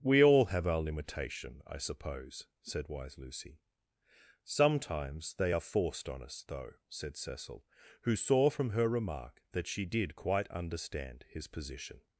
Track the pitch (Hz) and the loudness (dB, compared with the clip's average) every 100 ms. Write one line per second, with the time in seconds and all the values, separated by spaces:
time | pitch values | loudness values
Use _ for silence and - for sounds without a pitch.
0 | 135 139 143 139 110 92 85 82 78 78 | 6 8 10 10 8 2 2 2 0 -4
1 | 71 - 65 - 64 64 - 71 - 71 | -6 -6 -6 -6 -10 -14 -12 -8 -6 -6
2 | 76 67 67 - - _ - 80 73 73 | -6 -8 -10 -14 -18 _ -8 -6 -6 -8
3 | 67 - 65 - - - _ _ _ _ | -10 -12 -12 -12 -14 -18 _ _ _ _
4 | _ _ - _ - - 147 147 - 78 | _ _ -20 _ -6 6 6 6 0 -4
5 | 69 76 - - 90 85 - 107 85 - | -4 -8 -10 -2 2 2 0 0 0 -4
6 | - 67 62 - - 69 62 - _ - | -8 -10 -10 -14 -10 -10 -10 -16 _ -10
7 | 76 - - 65 - 55 _ _ - - | -10 -10 -10 -10 -12 -14 _ _ -20 -6
8 | 120 110 - 131 147 - 127 107 117 117 | -2 -2 4 6 6 2 -2 2 2 0
9 | 104 71 62 _ _ 90 85 - 90 113 | -2 -6 -8 _ _ -6 -4 -6 -2 -2
10 | 85 - - 98 104 87 85 82 - 76 | -2 -4 0 0 0 -6 -4 -6 -6 -8
11 | 65 60 - 78 - 82 71 67 - - | -8 -12 -14 -12 -10 -10 -10 -10 -12 -16
12 | _ | _